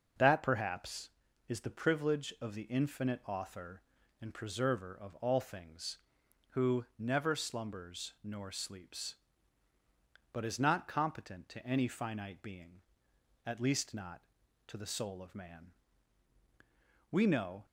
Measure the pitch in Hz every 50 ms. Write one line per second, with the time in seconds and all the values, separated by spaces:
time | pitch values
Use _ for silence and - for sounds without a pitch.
0 | _ _ _ - 127 135 156 156 - - - 104 107 95 90 - - - - -
1 | - - _ _ _ _ _ _ _ - 120 - - 110 - - - 165 165 156
2 | 147 151 151 147 143 - - _ 120 110 104 110 104 107 123 131 147 143 - -
3 | 131 127 123 117 - - 101 95 95 - - 98 87 87 90 95 _ _ _ _
4 | _ _ _ _ 120 110 - - 113 107 92 107 127 135 131 101 92 92 95 -
5 | 104 98 82 - 120 123 131 131 131 - - 92 87 80 78 85 - - - -
6 | _ _ _ _ _ _ _ _ _ _ - 131 127 127 123 123 117 _ _ -
7 | 110 120 131 143 147 160 156 147 - - - 117 113 104 98 95 87 87 90 -
8 | - - - _ - 104 107 104 98 95 - - - - 101 92 85 - - -
9 | - - - _ _ _ _ _ _ _ _ _ _ _ _ _ _ _ _ _
10 | _ _ _ - _ _ - 120 110 113 104 - 135 147 170 175 - - - 147
11 | 156 160 - - - - 98 90 85 - - 113 - 123 131 135 127 113 - -
12 | 120 113 110 104 101 101 92 - - 110 95 90 85 85 90 92 _ _ _ _
13 | _ _ _ _ _ _ _ _ _ 117 117 110 117 135 139 - - - - 107
14 | 95 87 85 - _ _ _ _ _ _ _ _ _ - - 104 101 - - -
15 | 113 101 95 90 92 90 - 101 92 85 85 80 85 92 - _ _ _ _ _
16 | _ _ _ _ _ _ _ _ _ _ _ _ - _ _ _ _ _ _ _
17 | _ _ - 180 226 214 160 120 98 90 92 104 - _